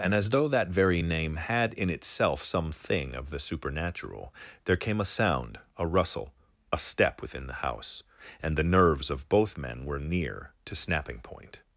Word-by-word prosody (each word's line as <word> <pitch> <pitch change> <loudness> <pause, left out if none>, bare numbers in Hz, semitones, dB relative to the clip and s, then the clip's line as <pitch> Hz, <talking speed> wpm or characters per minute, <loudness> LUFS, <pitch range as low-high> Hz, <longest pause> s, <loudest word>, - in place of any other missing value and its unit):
And 95 +3 +1
as 105 +1 +2
though 140 +3 +3
that 130 -11 +1
very 90 -2 +2
name 80 -2 -2
had 115 +7 -1
in 95 -4 -2
itself 80 - +2
some 80 -4 0
thing 65 -4 -4
of 65 +3 -10
the 75 - -8
supernatural, 80 +6 -7 0.3
there 90 - +2
came 105 +1 -3
a 100 - 0
sound, 65 -9 +4 0.2
a 85 - -3
rustle, 90 +2 +2 0.4
a - - 0
step - - +4
within 65 +1 -11
the - - -11
house, - - -6 0.4
and 80 -1 -3
the 80 - +2
nerves 85 -4 +4
of 70 +1 -7
both 105 -1 +2
men 65 -2 -10
were 70 -1 -5
near 80 +3 -6
to - - -7
snapping - - +1
point. - - -19
85 Hz, 185 wpm, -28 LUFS, 75-95 Hz, 0.4 s, sound